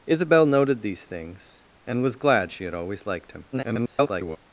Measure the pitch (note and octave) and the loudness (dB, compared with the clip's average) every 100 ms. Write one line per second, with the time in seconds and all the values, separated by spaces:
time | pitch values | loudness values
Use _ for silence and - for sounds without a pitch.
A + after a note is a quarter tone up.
0 | - D#3+ E3 D#3+ D#3 C#3 C#3 B2 G#2 F#2 | 0 0 6 6 8 6 4 0 -2 -8
1 | - F2+ E2 F#2 - - _ _ - A#2+ | -10 -12 -12 -14 -18 -20 _ _ -6 -2
2 | C3 A2+ C#3+ A#2 F2+ - F#2 E2+ F2 G2+ | -2 0 2 2 0 -6 -8 -6 -6 -8
3 | G#2 F2 - - D#2+ C3 - A2 A#2+ - | -6 -6 -8 -20 -8 -8 -4 -4 -4 -2
4 | C#3+ F#2 F2 D#2 _ | -2 -2 -6 -10 _